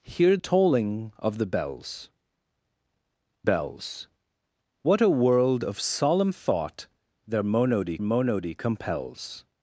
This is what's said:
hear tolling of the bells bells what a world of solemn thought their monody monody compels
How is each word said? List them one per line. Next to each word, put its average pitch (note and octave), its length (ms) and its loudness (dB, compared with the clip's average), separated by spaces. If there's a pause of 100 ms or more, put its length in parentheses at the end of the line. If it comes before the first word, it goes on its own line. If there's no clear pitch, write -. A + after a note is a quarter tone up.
hear F3+ 320 2
tolling A2+ 800 2
of G#2+ 200 -2
the A2+ 80 0
bells D2+ 640 -6 (1300)
bells D2+ 680 -4 (760)
what G3 180 4
a G#3+ 80 6
world B2 540 4
of G2+ 160 -6
solemn F#3 520 0
thought - 560 -4 (380)
their G#2+ 180 -2
monody G#2 560 0
monody G#2 540 -2
compels D#2+ 920 -6 (180)